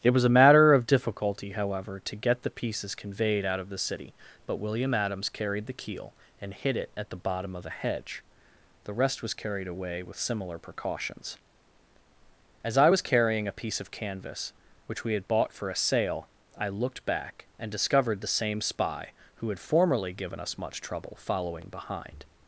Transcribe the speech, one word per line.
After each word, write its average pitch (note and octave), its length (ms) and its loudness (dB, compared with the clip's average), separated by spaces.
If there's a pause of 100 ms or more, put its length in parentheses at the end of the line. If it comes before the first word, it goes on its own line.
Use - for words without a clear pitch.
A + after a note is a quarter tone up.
It B2 100 6
was B2 100 6
a B2 60 6
matter D3 440 10
of B2 140 4
difficulty, G#2 640 0
however, G2 540 -4
to - 100 -6
get A#2+ 260 2
the - 80 -2
pieces - 460 -6
conveyed G#2 500 0
out F#2+ 140 0
of F#2+ 100 -8
the G2 80 -6
city; D#2+ 380 -6 (320)
but F#2+ 120 -2
William A2+ 360 0
Adams G2+ 340 -2
carried G#2 380 -4
the - 100 -8
keel, G2+ 380 -10 (260)
and G2 140 -8
hid C3+ 200 -2
it G2 220 -4
at G#2+ 140 -8
the F#2 100 -10
bottom F#2 340 -4
of F2 120 -8
a - 180 -8
hedge: F#2 380 -4 (600)
the G#2 80 -8
rest B2+ 280 0
was A2+ 140 -4
carried G2 320 -4
away F2+ 340 -4
with F2+ 160 -10
similar F#2+ 400 -4
precautions. - 800 -8 (1300)
As A2+ 140 2
I D3+ 100 8
was F3+ 140 6
carrying A2 480 4
a - 100 -8
piece A2 220 -6
of - 100 -10
canvas, - 640 -8 (340)
which - 160 -8
we A2 120 0
had G2+ 120 -2
bought A2 240 2
for - 180 -6
a F2+ 60 -6
sail, F#2 540 0 (280)
I G#2 120 -2
looked G#2+ 360 -4
back, - 420 -4 (120)
and A2+ 100 -8
discovered A2 520 2
the G#2 80 -6
same G#2+ 320 -2
spy, D#2+ 480 -4 (300)
who A#2 100 -4
had G2+ 100 -4
formerly C#3 540 2
given F#2 260 -6
us - 180 -8
much F2+ 240 -8
trouble, - 380 -8
following F2 520 -4
behind. - 520 -10 (240)